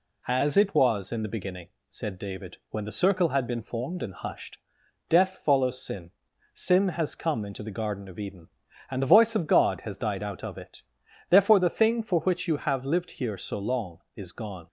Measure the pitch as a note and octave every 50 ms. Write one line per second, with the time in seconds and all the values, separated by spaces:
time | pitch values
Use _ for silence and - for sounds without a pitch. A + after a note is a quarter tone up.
0 | _ _ _ _ _ - B2+ B2+ C#3+ D3 C#3+ G3+ G#3 G3 - D3+ C3+ B2 A2 G2+
1 | F#2+ - B2 A2 G#2+ G#2 A2 G#2+ F#2+ G2 F2+ F2+ F2 - _ _ _ _ - -
2 | - G#2+ G2 F#2 G#2 G2 F#2+ F#2 G2 F2+ - _ _ _ - G#2+ G#2 G#2+ - -
3 | - G3 F#3+ - F3+ D#3 B2+ C#3 B2 A2+ B2 A#2+ - - - A2+ B2 D#3 F3+ F3+
4 | C3 G2 F#2 - - G2+ E2 - - - - _ _ _ _ _ _ _ _ _
5 | _ _ E3 E3+ F#3+ F#3 - - _ - C#3+ C3+ C3 B2+ A2+ - - - A2+ F#2+
6 | E2+ F2 _ _ _ _ _ _ _ _ _ - - - F3+ F#3 G3+ F#3+ D3 F3
7 | D#3+ - - - - E3 C#3+ A2 G#2 G2+ G2 - G#2+ G#2 F#2+ - A2 G#2+ G#2 G2
8 | G2 G2 F2 F#2 G#2 G2 G2 F2+ E2 _ _ _ _ _ _ - - - B2+ C3
9 | C3+ B2+ E3+ G#3+ - - - F#3 E3 - F#3+ D#3+ B2 G#2 F#2 F2 - A2 G2 -
10 | - G#2+ G2+ F#2+ G#2 G#2 F#2+ - - G#2 F#2+ - F#2 _ - - _ _ _ _
11 | _ _ - - - _ E3+ G3+ - - G#3+ G3 F3+ E3+ - - A3 A3 A#3 A#3+
12 | A3 - F#3 E3 - F#3 F3 - - - D#3 C#3 - D#3 C#3 C3 B2+ C3+ D#3 F3+
13 | - - - - C3 A2+ G2+ F#2 - - A#2 G#2 G2 A2+ B2+ B2 G#2 F2+ E2 -
14 | _ _ _ - G2 F2 - - A2+ G#2 G2 F2 E2 -